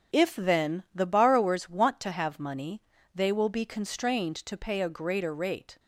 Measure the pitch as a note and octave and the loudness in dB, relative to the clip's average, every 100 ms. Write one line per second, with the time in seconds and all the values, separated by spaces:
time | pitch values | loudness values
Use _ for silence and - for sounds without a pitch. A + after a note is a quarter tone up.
0 | _ C#4+ E4 - F#3 E3+ D3+ F3 - F3+ | _ 4 4 2 2 2 2 -4 -8 -4
1 | F3+ G3+ A#3+ C4 F#3+ F3+ - F3 B3 - | 2 4 6 6 4 -2 -4 0 0 2
2 | G3+ F3 D#3 D3 C#3+ C3+ D3 G#3+ _ _ | -8 -4 -4 -4 -8 -6 -8 -12 _ _
3 | _ F3+ G3 G#3 G#3+ A3+ A3+ - G3+ - | _ -2 0 2 0 -2 -4 -6 -6 -4
4 | A#3+ B3+ E3+ D#3+ - G#3 - G3 F3+ D#3 | -2 0 -2 -6 -10 -10 -6 -2 -2 -4
5 | D#3+ G3 E3+ D3+ F#3 C#3+ - - | -2 -2 -2 -4 -4 -4 -10 -20